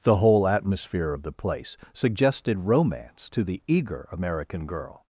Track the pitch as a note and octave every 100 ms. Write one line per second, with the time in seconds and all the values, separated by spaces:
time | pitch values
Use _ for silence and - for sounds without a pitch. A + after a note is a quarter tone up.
0 | - G2+ A2 G#2+ F#2+ G2+ G2 F#2+ - F#2
1 | D#2+ C#2+ D2+ - G2+ B2+ - - - -
2 | B2+ G#2 C3+ - - G2 F#2 B2+ D#3 -
3 | A#1 - - - F#2 F#2 - F3 A#2+ E2
4 | - E2+ F2+ D#2+ D2 F2 D#2 E2 C2 -
5 | _